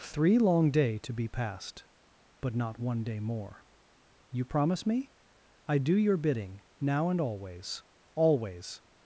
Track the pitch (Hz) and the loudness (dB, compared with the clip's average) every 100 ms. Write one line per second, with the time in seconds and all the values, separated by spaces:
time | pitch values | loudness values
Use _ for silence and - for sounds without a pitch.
0 | - 147 160 233 214 170 156 139 131 107 | -8 2 4 6 6 6 6 4 2 -2
1 | - 113 113 - 113 98 - - - _ | -6 -4 -4 -2 -4 -6 -14 -16 -20 _
2 | _ _ _ _ 131 117 117 113 120 117 | _ _ _ _ -4 -2 -4 -4 -4 -2
3 | 110 110 107 117 98 98 _ _ _ _ | -4 -4 -4 -4 -8 -14 _ _ _ _
4 | _ _ _ 123 123 151 151 180 214 240 | _ _ _ -6 -2 0 0 0 0 -2
5 | 277 _ _ _ _ _ - 147 135 196 | -4 _ _ _ _ _ -2 0 2 2
6 | 208 190 151 127 95 98 _ _ 139 143 | 2 2 0 -2 -6 -14 _ _ -2 0
7 | 170 180 135 101 98 87 92 - _ _ | 0 0 -2 -4 -10 -12 -12 -12 _ _
8 | _ - 160 139 107 87 - - _ _ | _ 2 4 4 0 -8 -14 -16 _ _